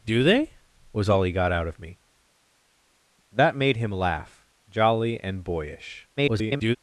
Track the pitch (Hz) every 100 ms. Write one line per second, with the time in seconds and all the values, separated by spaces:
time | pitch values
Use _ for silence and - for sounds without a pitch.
0 | - 117 139 240 320 - _ _ - 107
1 | 98 98 92 90 90 87 82 - 85 90
2 | _ _ _ _ _ _ _ _ _ _
3 | _ _ _ 107 156 135 135 117 113 95
4 | 92 76 - - _ _ _ 110 110 113
5 | 117 117 95 95 90 85 73 73 - -
6 | - - 139 107 110 143 110 120